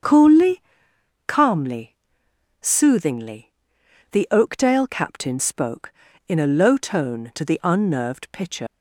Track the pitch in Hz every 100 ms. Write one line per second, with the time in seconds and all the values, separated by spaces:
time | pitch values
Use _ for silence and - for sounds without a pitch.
0 | - 294 302 311 370 370 _ _ _ _
1 | _ _ - - 285 175 135 120 110 _
2 | _ _ _ _ _ _ - - 294 233
3 | 156 120 113 110 _ _ _ _ _ _
4 | _ 196 - 214 233 - 254 262 262 -
5 | - - 135 127 - - 123 117 - _
6 | _ _ - 165 143 147 202 269 - 196
7 | 135 117 113 - 151 160 185 190 208 139
8 | 120 135 - - 180 - 117 _